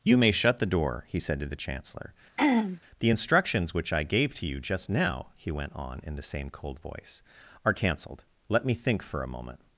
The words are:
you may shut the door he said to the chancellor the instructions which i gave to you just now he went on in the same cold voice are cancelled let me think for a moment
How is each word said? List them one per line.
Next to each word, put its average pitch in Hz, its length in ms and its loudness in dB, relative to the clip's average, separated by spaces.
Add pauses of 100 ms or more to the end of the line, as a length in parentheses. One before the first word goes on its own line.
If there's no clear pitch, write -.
you 123 140 8
may 117 140 8
shut 120 260 4
the - 80 0
door 78 420 0
he 90 120 -4
said 78 220 -2
to 73 80 -4
the 69 80 -6
chancellor - 580 -10 (840)
the 117 120 2
instructions 113 680 2
which 82 180 -2
i 78 100 2
gave 120 320 0
to - 120 -6
you 69 120 -4
just 92 300 -6
now 95 460 -2
he - 160 -8
went 71 240 -6
on 65 280 -10
in 76 120 -8
the 69 80 -8
same 71 260 -8
cold 69 300 -10
voice - 420 -14 (440)
are 107 80 4
cancelled - 520 -2 (240)
let 113 160 2
me 127 80 2
think 110 300 0
for - 180 -6
a 64 60 -4
moment 62 340 -12 (160)